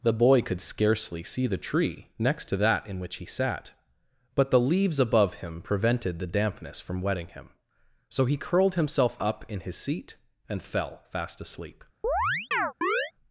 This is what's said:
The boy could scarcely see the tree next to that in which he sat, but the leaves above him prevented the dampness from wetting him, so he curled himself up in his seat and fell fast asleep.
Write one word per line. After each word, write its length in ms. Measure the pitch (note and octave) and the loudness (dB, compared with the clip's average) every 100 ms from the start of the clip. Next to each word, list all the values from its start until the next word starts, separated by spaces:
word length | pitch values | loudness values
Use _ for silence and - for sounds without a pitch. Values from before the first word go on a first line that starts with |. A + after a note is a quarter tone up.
The 100 | A#2 | 0
boy 280 | A2 A#2+ C3+ | 4 6 6
could 200 | - F2 | 4 -2
scarcely 600 | - - G#2+ A2 - E2+ | -2 2 2 2 0 -6
see 240 | F2 - | -4 -2
the 140 | B2+ F#2+ | 0 -2
tree 500 | - D#3+ C3+ D#2+ - - | 0 0 0 -4 -18 -2
next 280 | A2+ D3+ | 0 0
to 120 | - F#2+ | -2 0
that 300 | G#2+ G2 - | 2 2 -2
in 120 | F#2 | -8
which 180 | F2+ - | -8 -8
he 80 | |
sat, 480 | - - C3 F2+ - _ _ _ _ _ _ | -6 -2 -2 -4 -10 _ _ _ _ _ _
but 160 | - C3+ | 0 4
the 100 | B2+ | 4
leaves 400 | B2 F#3 G3 C#3+ | 4 2 2 2
above 360 | A#2+ A#2 G2 | 4 4 4
him 260 | - F2 E2 | 0 -10 -10
prevented 560 | - G2+ A2+ A#2+ F#2 E2 | -2 0 2 2 -2 -4
the 100 | F2 | -2
dampness 540 | G#2 G#2+ - C#2+ - | 0 0 -4 -8 -8
from 220 | - F#2 | -4 -2
wetting 240 | G2 F#2 E2 | -2 -2 -4
him, 240 | - C#2 _ _ _ _ _ _ | -14 -18 _ _ _ _ _ _
so 160 | - | 0
he 120 | B2+ C#3+ | 2 0
curled 380 | - F3+ F#3+ | 0 2 4
himself 400 | F3 D3+ - B2 - | 2 2 2 2 2
up 300 | G#2 - - | -4 -4 -6
in 80 | G2+ | -8
his 180 | F#2 - | -6 -4
seat 400 | - F3+ - - _ _ _ | -4 -4 -8 -20 _ _ _
and 140 | G2 | -6
fell 400 | - G2+ D2 - | -4 -4 -4 -10
fast 340 | _ F2+ E2 - | _ -6 -6 -6
asleep. 440 | - - D#2+ - - _ A#4 F5 C6+ - - C5 E4 - E4+ A#4 D5 _ _ | -8 -8 -10 -14 -20 _ -4 -2 -2 -2 -4 -4 -4 -2 -2 0 -4 _ _